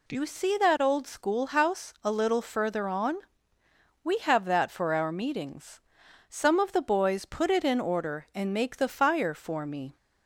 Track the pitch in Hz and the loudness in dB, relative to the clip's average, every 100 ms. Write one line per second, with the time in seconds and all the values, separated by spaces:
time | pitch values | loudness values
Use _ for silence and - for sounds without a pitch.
0 | _ 247 302 - 370 403 392 302 269 285 | _ -6 -6 -2 -2 2 4 4 4 2
1 | 262 - 196 220 269 294 311 381 - - | -2 -8 -2 -2 0 2 2 0 -10 -6
2 | 208 214 220 233 - 220 214 214 196 190 | -4 0 2 0 -2 -2 -2 -2 -4 -2
3 | 233 359 - _ _ _ _ _ _ _ | -2 -4 -10 _ _ _ _ _ _ _
4 | 311 427 - 240 185 180 139 - 170 160 | -2 -2 2 2 4 2 2 -2 0 0
5 | 160 170 254 262 143 151 - - _ _ | 0 -2 -4 -4 -8 -12 -20 -20 _ _
6 | - - _ - 294 349 403 370 269 196 | -20 -20 _ 0 2 4 2 0 2 2
7 | 190 196 - - 330 370 294 247 175 175 | 2 0 -6 -2 2 2 2 0 0 -2
8 | 160 147 - 196 196 202 254 - 262 - | -4 -8 -10 -6 -2 -2 -2 -2 -4 2
9 | 277 330 180 151 - 156 147 147 135 - | 2 2 -2 -4 -6 -6 -4 -8 -10 -14
10 | _ _ | _ _